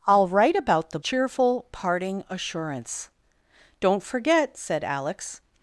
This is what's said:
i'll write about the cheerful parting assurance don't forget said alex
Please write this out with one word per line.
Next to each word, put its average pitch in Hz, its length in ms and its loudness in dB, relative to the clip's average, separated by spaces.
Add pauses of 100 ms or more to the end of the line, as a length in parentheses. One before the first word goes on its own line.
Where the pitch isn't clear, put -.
i'll 202 200 6
write 208 280 4
about 190 360 0
the 160 100 -6
cheerful 254 680 0
parting 185 580 -4
assurance 156 800 -8 (720)
don't 196 220 2
forget 294 540 0
said - 260 -4
alex 139 580 -6 (220)